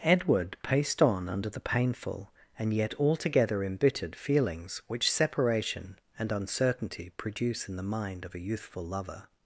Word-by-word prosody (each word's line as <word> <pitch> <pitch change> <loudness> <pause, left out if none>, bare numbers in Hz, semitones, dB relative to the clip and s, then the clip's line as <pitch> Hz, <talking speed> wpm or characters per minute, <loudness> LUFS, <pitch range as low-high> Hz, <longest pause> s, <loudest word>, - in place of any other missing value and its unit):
Edward 160 - +4
paced 145 +4 +1
on 95 - +5
under 100 +3 -3
the 100 - -8
painful 120 -4 -1 0.3
and 110 -1 -1
yet 110 0 0
altogether 145 - +3
embittered 95 +8 +1
feelings 115 - 0
which 115 +1 +3
separation 110 - +1 0.2
and 110 0 -3
uncertainty 105 -3 -1
produce 115 +2 -3
in 95 - -7
the 90 - -6
mind 100 -3 -4
of 90 - -12
a - - -6
youthful 95 -2 -6
lover. 95 +2 -7
110 Hz, 145 wpm, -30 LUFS, 95-125 Hz, 0.3 s, on